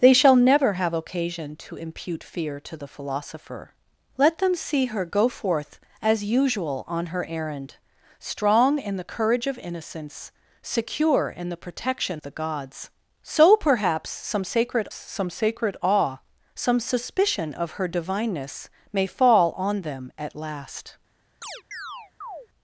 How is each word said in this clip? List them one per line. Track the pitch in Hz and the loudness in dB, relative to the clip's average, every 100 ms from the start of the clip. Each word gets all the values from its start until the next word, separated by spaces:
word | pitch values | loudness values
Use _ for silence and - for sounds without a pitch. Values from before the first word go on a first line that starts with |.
They | 254 | 8
shall | 247 277 | 8 8
never | 254 247 285 262 | 8 6 6 4
have | 180 180 | 2 0
occasion | 165 160 180 170 170 147 156 | -2 -2 -4 -4 -4 -10 -10
to | - | -14
impute | 165 165 - - 165 | -10 -10 -8 -6 -6
fear | - - 156 143 | -6 -6 -4 -6
to | - | -10
the | 151 143 | -10 -10
philosopher. | - 139 135 - - - 120 69 _ _ _ _ - | -10 -6 -4 -6 -14 -12 -12 -12 _ _ _ _ 2
Let | 294 330 | 2 4
them | 370 | 0
see | 349 - 277 254 | 0 -2 0 0
her | 220 | -2
go | 170 202 240 | 0 2 2
forth | - 196 160 147 - _ _ | 0 -2 0 -2 -16 _ _
as | 214 220 | 0 0
usual | 202 240 277 226 160 135 - | 2 2 2 0 -2 -4 -2
on | 170 170 | -4 -2
her | 180 | -4
errand, | - 165 156 147 135 - _ _ _ _ | -4 -4 -4 -6 -10 -16 _ _ _ _
strong | - - 208 214 262 294 | -14 -2 2 4 4 2
in | 214 196 | -2 -6
the | |
courage | - - 220 240 | -6 -2 0 0
of | 277 262 | -2 -6
innocence, | 175 170 - 160 151 - - _ _ _ | -8 -8 -8 -10 -10 -14 -18 _ _ _
secure | - - 226 - 311 247 139 | -4 -4 -4 0 2 4 0
in | - 175 | -4 -8
the | 170 | -8
protection | 180 - 254 262 - 151 | -10 -6 -6 -4 -6 -6
the | 147 | -8
gods. | - 160 151 135 - - _ _ _ | -6 -4 -4 -8 -14 -18 _ _ _
So, | - - 330 427 | -6 6 8 8
perhaps, | 311 233 196 160 - | 4 2 2 0 -4
some | - - 202 190 | -12 -4 -4 0
sacred | 233 233 240 202 | 0 0 -2 -4
some | - - - 180 | -10 -12 -4 -4
sacred | - 220 226 214 190 | 0 -2 0 -4 0
awe, | 185 202 147 131 _ _ _ | 2 2 2 -2 _ _ _
some | - - 240 | -4 0 0
suspicion | - 240 - - 403 - 156 | 0 -4 -2 0 0 0 -4
of | - 170 | -4 -6
her | - 180 | -2 -2
divineness, | 175 165 196 233 165 135 - - _ _ | -2 -2 -2 -2 -4 -6 -12 -18 _ _
may | 196 | -2
fall | 190 - 254 220 170 - | -2 4 6 6 4 0
on | 190 208 | -2 -2
them | 165 135 127 - | -4 -6 -10 -8
at | 151 | -8
last. | - 156 147 139 - - - _ _ _ _ 932 554 _ - 1077 988 831 _ 1077 679 466 _ | -6 -8 -8 -10 -14 -16 -20 _ _ _ _ -14 -14 _ -14 -12 -14 -16 _ -14 -14 -16 _